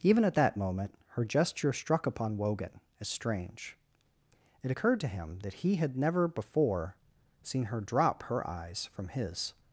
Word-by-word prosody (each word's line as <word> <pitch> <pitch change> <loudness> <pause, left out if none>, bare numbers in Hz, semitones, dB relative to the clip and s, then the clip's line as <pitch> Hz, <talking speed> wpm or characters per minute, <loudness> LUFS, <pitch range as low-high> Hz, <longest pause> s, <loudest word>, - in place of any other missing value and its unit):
Even 215 +5 +8
at 190 -5 +4
that 150 -8 +5
moment 95 0 -3
her 120 - -1
gesture 145 +3 +2
struck 160 +5 +1
upon 110 -2 -2
Wogan 105 -1 -2 0.2
as - - -6
strange. 100 -6 -4 0.9
It 130 - -1
occurred 225 - +3
to 140 - -1
him 85 -3 -8
that 100 -2 -8
he 190 - +2
had 150 -6 0
never 170 +5 +3
before 95 - 0 0.5
seen 130 -2 -1
her 115 0 -4
drop 100 - +3
her - - -2
eyes 85 +3 -6
from 100 -3 -9
his. - - -3
115 Hz, 165 wpm, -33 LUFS, 95-155 Hz, 0.9 s, Even